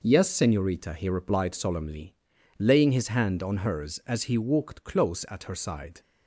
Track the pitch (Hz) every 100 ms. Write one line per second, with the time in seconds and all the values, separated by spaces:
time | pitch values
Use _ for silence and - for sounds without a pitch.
0 | 113 147 196 - 123 104 95 90 - 80
1 | 95 92 90 98 92 - 101 85 78 76
2 | 78 _ _ _ _ _ 107 143 147 131
3 | 113 120 104 90 92 101 104 78 73 -
4 | - 117 - 120 113 151 147 - - 196
5 | 110 85 - 98 - 92 - 78 - -
6 | _ _